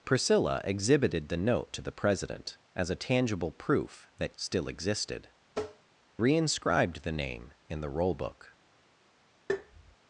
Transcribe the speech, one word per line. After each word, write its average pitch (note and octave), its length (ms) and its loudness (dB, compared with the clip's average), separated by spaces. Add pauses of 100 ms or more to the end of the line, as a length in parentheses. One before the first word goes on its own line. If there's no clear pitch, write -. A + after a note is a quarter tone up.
Priscilla B2+ 580 2
exhibited G2 640 2
the E2+ 80 -2
note F#2+ 360 0
to - 80 -10
the C2+ 100 -6
president - 640 -2 (180)
as F2+ 140 -2
a F2+ 60 0
tangible G#2+ 560 0
proof - 680 -2
that D#2+ 200 -4
Still D#2+ 320 -2
existed, C2 600 -4 (880)
reinscribed C#3+ 840 2
the E2 100 -4
name C2 400 -6 (160)
in D#2 120 -4
the D2+ 100 -4
roll E2+ 240 0
book. - 420 -8 (1500)